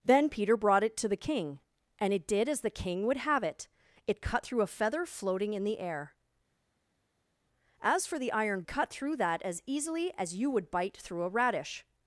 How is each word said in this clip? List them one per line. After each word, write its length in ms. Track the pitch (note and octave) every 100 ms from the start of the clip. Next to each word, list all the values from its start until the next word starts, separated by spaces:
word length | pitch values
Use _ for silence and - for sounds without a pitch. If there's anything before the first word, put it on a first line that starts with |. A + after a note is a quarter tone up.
Then 260 | - C4+ D4
Peter 280 | A3+ G3+ A3+
brought 260 | G#3 G3
it 140 | A3 -
to 100 | G#3+
the 100 | G3
King, 420 | - C#4+ D3+ C#3+ _ _ _ _
and 140 | G3
it 140 | G3 -
did 220 | G#3 A#3+
as 120 | C#4
the 80 | A3
King 360 | - F#3 F3+
would 120 | A3 C4+
have 260 | D4 C#4+
it 240 | F3 - - _ _ _ -
it 140 | -
cut 220 | - -
through 180 | - A#3+
a 60 | G3+
feather 380 | - A3 D4+
floating 480 | F4 - F#3+ F#3+ G#3
in 100 | G#3
the 160 | G3+ A3
air; 360 | F3+ D3+ D3 _ _ _ _ _ _ _ _ _ _ _ _ _ _ _ _ _
as 260 | A3 F4+ -
for 120 | D#4
the 140 | B3+
iron 300 | G#3+ G#3+ G3 E3+
cut 240 | C4+ D#4+
through 280 | - C#4 D4+
that 240 | F3+ E3
as 200 | F#3+ F3 -
easily 460 | C#4 D4+ E4 F4 -
as 160 | F3+
you 160 | F3+ C#4
would 220 | A#3+ E3+
bite 240 | F3+ F#3+ -
through 280 | - E3+
a 60 | F3
radish. 560 | G#3+ B3 F3 C#3+ - - _